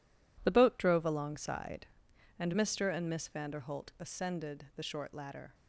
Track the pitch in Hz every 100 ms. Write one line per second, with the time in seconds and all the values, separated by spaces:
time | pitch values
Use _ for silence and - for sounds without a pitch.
0 | _ _ - - - 196 247 - 180 170
1 | 160 151 147 147 - 135 - - - -
2 | _ - - - 175 185 208 - 196 170
3 | 170 160 - 156 147 151 131 143 - -
4 | 160 - 180 175 151 143 139 - 156 151
5 | 139 147 139 135 135 -